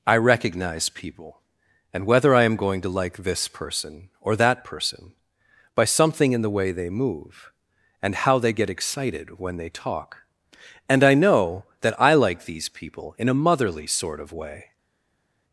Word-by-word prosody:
I 115 +2 +6
recognize 90 -9 +1
people - - -16 0.5
and 95 +2 -7
whether 130 +4 +6
I 120 -1 +7
am 110 -1 +2
going 100 -3 -3
to 100 - -5
like 90 -1 -5
this 95 -3 -3
person 75 +5 -8
or 110 - -2
that 120 +3 +3
person - - -6 0.6
by - - +4
something 160 -3 +3
in 120 -2 0
the 110 - -2
way 95 -2 -2
they 90 -1 -7
move 125 +8 -7 0.5
and 100 0 -3
how 130 +4 +3
they 120 -2 +1
get 110 -2 -2
excited 95 - -5
when 90 -1 -8
they 85 -1 -10
talk; - - -9 0.7
and 135 +1 +5
I 140 0 +9
know 135 - +3 0.2
that 115 -1 -1
I - - +8
like 105 - +2
these 80 -2 -7
people - - -15
in 120 - 0
a 130 - +2
motherly 135 - +1
sort - - -3
of - - -15
way. - - -14
110 Hz, 170 wpm, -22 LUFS, 90-130 Hz, 0.7 s, I